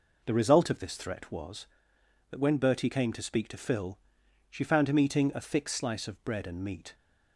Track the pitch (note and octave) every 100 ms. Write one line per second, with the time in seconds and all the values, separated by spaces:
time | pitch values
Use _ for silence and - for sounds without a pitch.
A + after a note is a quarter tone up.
0 | _ _ - A2+ A2 D#3 E3 - F#2 -
1 | - - - F#2 D#2+ G#2 - _ _ _
2 | _ _ _ - C#3+ D3 C3 B2 B2+ C3+
3 | A#2+ A2+ - - G#2+ - - A2+ F#2 F#2+
4 | _ _ _ _ _ - C#3 D#3 C#3+ D3
5 | C#3 D3 C#3 B2+ - D3 - - B2+ A2
6 | - G2+ - G#2+ F#2 F2 G2 F2 - -
7 | _ _ _